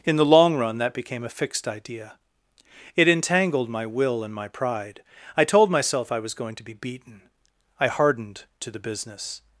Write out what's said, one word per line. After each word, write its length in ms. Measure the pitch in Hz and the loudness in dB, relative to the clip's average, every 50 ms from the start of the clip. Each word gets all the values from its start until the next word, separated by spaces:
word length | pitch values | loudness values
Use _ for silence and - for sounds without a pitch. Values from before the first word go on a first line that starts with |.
| _ | _
In 120 | 170 156 | 0 2
the 100 | 151 151 | 2 6
long 300 | 143 156 160 170 170 160 | 8 8 8 8 6 2
run 240 | 139 117 113 110 117 | 0 -2 -4 -2 -4
that 140 | 120 123 - | -4 -4 -4
became 300 | 127 117 - 131 120 120 | -6 -10 -8 -10 -10 -10
a 60 | 113 | -10
fixed 380 | - - 151 120 - - - | -8 -8 -8 -6 -6 -8 -8
idea. 460 | 120 107 107 _ - 120 113 107 107 - _ _ _ _ _ _ _ _ _ _ _ _ - - - _ | -8 -10 -10 _ -14 -14 -14 -14 -18 -20 _ _ _ _ _ _ _ _ _ _ _ _ -20 -20 -4 _
It 120 | - 165 | 4 4
entangled 640 | 165 170 165 156 - 175 185 190 180 147 131 123 113 | 4 4 2 2 0 0 2 2 0 0 -2 -2 -2
my 160 | 117 113 113 | -4 -6 -6
will 380 | 110 110 127 135 131 120 113 110 | -6 -2 -2 0 0 0 -2 -6
and 100 | 107 107 | -8 -10
my 140 | 104 104 | -10 -12
pride; 540 | 104 - - 135 127 120 107 101 104 104 - _ _ _ - - - - | -12 -8 -6 -4 -4 -4 -6 -8 -12 -16 -20 _ _ _ -20 -20 -6 0
I 80 | - 160 | 0 2
told 240 | - - 208 220 196 | 4 6 6 6 6
myself 420 | 175 147 131 - - 131 117 - | 4 0 0 0 -2 -4 -2 -4
I 80 | 123 113 | -4 -6
was 140 | 110 113 - | -4 -8 -8
going 220 | - 120 113 110 | -8 -8 -10 -10
to 80 | - 110 | -12 -16
be 100 | 110 110 | -18 -16
beaten. 480 | 104 - 127 123 127 _ 127 110 98 _ _ _ _ _ _ _ _ _ _ _ _ | _ -10 -10 -10 -12 _ -20 -20 -20 _ _ _ _ _ _ _ _ _ _ _ _
I 80 | 135 | 0
hardened 580 | 123 - - 147 147 135 113 110 104 98 - - _ _ _ | 0 2 4 4 4 2 0 -6 -12 -14 -18 -20 _ _ _
to 100 | - 123 | -14 -12
the 80 | 110 107 | -12 -10
business. 640 | 101 117 107 101 - 113 104 - - - - - _ _ _ _ | -10 -10 -8 -8 -10 -12 -14 -14 -14 -14 -14 -16 _ _ _ _